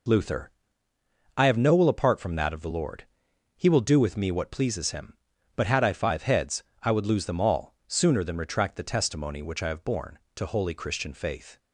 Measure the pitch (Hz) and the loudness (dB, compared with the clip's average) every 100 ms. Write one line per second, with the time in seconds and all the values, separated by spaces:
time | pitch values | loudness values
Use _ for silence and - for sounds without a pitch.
0 | - 113 - 71 - _ _ _ _ _ | 4 2 2 -6 -8 _ _ _ _ _
1 | _ _ _ - 135 117 139 170 170 - | _ _ _ 2 2 4 4 6 4 4
2 | 131 104 90 82 76 78 80 82 76 - | 2 2 -2 -2 -2 -4 -6 -4 -6 -10
3 | - _ _ _ _ _ 180 156 110 147 | -20 _ _ _ _ _ 4 4 6 4
4 | 110 - 95 87 87 - 131 98 78 76 | 4 0 -2 -2 -4 -2 -2 -2 -6 -8
5 | 76 - _ _ _ - 110 135 117 90 | -12 -20 _ _ _ -4 0 2 2 0
6 | 110 78 - 110 71 - _ _ 117 110 | -2 -2 0 0 0 -8 _ _ 0 0
7 | 104 107 90 87 107 76 - _ _ - | 2 0 0 -2 0 0 -4 _ _ 2
8 | 175 120 85 82 82 - 98 - 87 113 | 2 2 0 -4 -4 -2 -2 -4 -6 -4
9 | - 80 73 73 73 82 82 80 - 98 | -4 -4 -8 -8 -8 -6 -6 -6 -4 -4
10 | - 76 _ - 98 110 92 80 - - | -6 -16 _ -10 -4 -2 -2 -4 -8 -6
11 | 78 69 82 71 - - _ | -8 -6 -8 -8 -14 -20 _